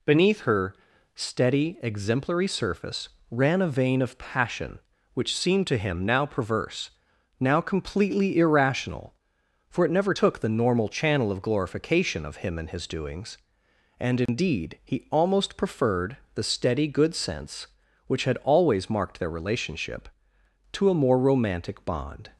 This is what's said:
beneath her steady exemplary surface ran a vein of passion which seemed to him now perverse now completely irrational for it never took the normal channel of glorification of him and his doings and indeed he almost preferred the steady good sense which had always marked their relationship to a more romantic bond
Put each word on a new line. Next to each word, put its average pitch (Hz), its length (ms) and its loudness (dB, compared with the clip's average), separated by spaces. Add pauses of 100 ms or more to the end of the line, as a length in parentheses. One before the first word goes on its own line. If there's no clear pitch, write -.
beneath 185 380 6
her 98 320 2 (400)
steady 139 720 0
exemplary 117 640 0
surface - 600 -4 (200)
ran 143 320 2
a 185 60 2
vein 131 340 2
of 127 160 -2
passion - 640 -4 (340)
which - 240 -2
seemed 185 300 2
to 135 100 0
him 92 280 -2
now 127 200 2
perverse 110 640 -4 (500)
now 139 220 4
completely 196 760 0
irrational 135 760 2 (560)
for 175 160 2
it 143 60 0
never 190 240 2
took 185 300 2
the 117 80 0
normal 113 400 2
channel 139 440 2
of 95 100 -4
glorification 104 840 0
of 73 120 -10
him 87 200 -4
and 80 120 -8
his 87 160 -8
doings 78 520 -8 (600)
and 123 220 0
indeed 120 640 -2
he - 280 -6
almost 190 440 0
preferred 104 640 -2 (160)
the 113 100 -6
steady 139 440 -2
good 151 280 0
sense - 520 -10 (400)
which 131 180 -2
had 127 120 0
always 139 520 2
marked 104 300 -4
their 87 100 -4
relationship 82 800 -6 (640)
to 196 160 2
a 180 100 2
more 127 200 4
romantic 113 680 0
bond 80 540 -8